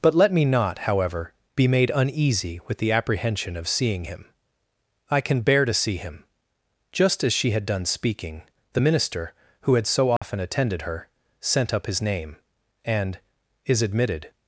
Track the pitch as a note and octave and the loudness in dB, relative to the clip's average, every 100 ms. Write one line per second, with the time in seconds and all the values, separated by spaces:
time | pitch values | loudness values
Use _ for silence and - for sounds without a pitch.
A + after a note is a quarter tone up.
0 | E3 D#3+ G3 F3+ C#3+ B2+ G2+ F2 - G2+ | 4 4 4 4 4 2 0 -2 0 0
1 | F2+ E2+ E2 _ _ - B2+ B2+ B2+ C#3 | 0 -4 -8 _ _ 0 2 4 4 4
2 | C3 D3+ D3 A2 F2 E2+ - G#2 A2 A2 | 0 0 0 0 -2 -8 -8 -4 0 0
3 | - G#2 A#2 G#2 - E2+ E2 - A#2+ F#2+ | 0 -2 -2 -4 -6 -6 -4 -2 0 -2
4 | E2+ F#2 - _ _ _ _ _ _ _ | -8 -12 -16 _ _ _ _ _ _ _
5 | _ C#3+ - C3+ A2+ C#3 B2+ G#2 A2+ F2+ | _ 0 2 2 4 4 2 0 -2 -4
6 | E2 D2+ _ _ _ _ _ _ _ - | -8 -14 _ _ _ _ _ _ _ 0
7 | F#3 - F#3 - B2+ G#2+ G2+ G2 F2+ - | 0 2 0 0 0 -2 -2 -4 -4 -2
8 | A#2+ G#2+ E2 D#2 - _ _ B2 C#3 D#3+ | -4 -4 -10 -12 -18 _ _ 0 2 2
9 | - F2 E2 _ _ _ - B2 A2 - | -2 -6 -8 _ _ _ 2 2 2 0
10 | C3 A#2+ - G2+ F2+ - B2+ F2+ D#2 E2 | 2 0 -2 -6 -4 -2 -2 -2 -6 -8
11 | - _ _ _ - C#3 A#2+ G#2+ - F#2 | -12 _ _ _ -2 0 0 -2 -2 -2
12 | G#2+ F#2+ D#2 C#2+ _ _ _ _ - A2 | -2 -2 -6 -14 _ _ _ _ -4 -2
13 | F#2+ F2+ _ _ _ _ - A#2 A2 G#2+ | -2 -6 _ _ _ _ -2 0 2 0
14 | A#2+ D#2+ D#2 _ | 0 -2 -8 _